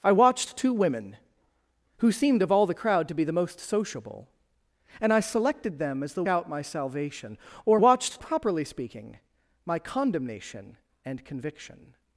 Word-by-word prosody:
I 200 - +6
watched 250 +3 +5
two 260 -1 +1
women, 115 - -1 0.8
who 230 0 +4
seemed 255 +1 +3
of 190 +1 +1
all 200 +1 +6
the 175 - -2
crowd 190 -5 +1
to 170 - -8
be 160 - 0
the 160 - -3
most 175 +1 -2
sociable, 210 +2 -5 0.7
and 220 0 +3
I 220 - +6
selected 220 - -2
them 140 -3 -3
as 145 0 -8
the 180 - -3
out 175 -2 +1
my 145 0 -6
salvation, 140 -5 -7 0.3
or, 220 0 +6
watched 250 +3 +5
properly 215 - -2
speaking, 125 -5 -12 0.5
my 170 -1 -2
condemnation 160 - -5 0.3
and 130 -1 -10
conviction. 145 +2 -12
175 Hz, 160 wpm, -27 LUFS, 145-225 Hz, 0.8 s, I